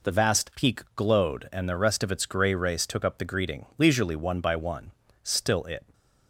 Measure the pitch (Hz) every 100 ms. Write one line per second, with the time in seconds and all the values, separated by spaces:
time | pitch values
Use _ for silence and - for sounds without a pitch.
0 | - 92 110 107 - - 135 107 - -
1 | 104 107 85 64 - 95 92 87 107 -
2 | 101 95 - 95 98 92 90 85 - 107
3 | 95 - 90 95 90 69 - - 160 123
4 | 92 78 87 90 85 82 82 76 - -
5 | _ _ - - - 92 82 80 _ _
6 | _ _